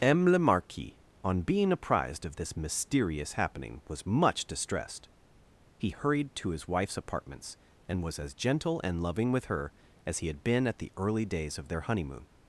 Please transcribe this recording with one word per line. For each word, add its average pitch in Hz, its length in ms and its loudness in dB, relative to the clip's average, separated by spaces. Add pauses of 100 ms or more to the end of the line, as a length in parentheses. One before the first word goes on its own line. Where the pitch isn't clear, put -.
M. 156 240 6
le 180 140 8
Marquis, - 600 2 (240)
on 92 200 2
being 196 280 4
apprised 76 540 0
of 71 100 -6
this - 220 -6
mysterious 80 760 0
happening, 67 540 -4
was - 160 -8
much 139 440 2
distressed; - 640 -6 (680)
he - 140 -2
hurried 147 460 0
to - 140 -2
his 80 160 -4
wife's 90 300 -2
apartments, - 640 -8 (280)
and 90 160 -2
was 82 160 -4
as 76 160 -8
gentle 156 480 0
and 87 200 0
loving 87 280 0
with 127 160 0
her 71 280 -4 (320)
as 85 140 -4
he 85 80 -2
had 73 140 -6
been 120 240 2
at 113 120 -2
the - 180 -8
early 107 300 0
days 80 320 -4
of 69 100 -10
their 82 140 -2
honeymoon. 71 460 -4 (200)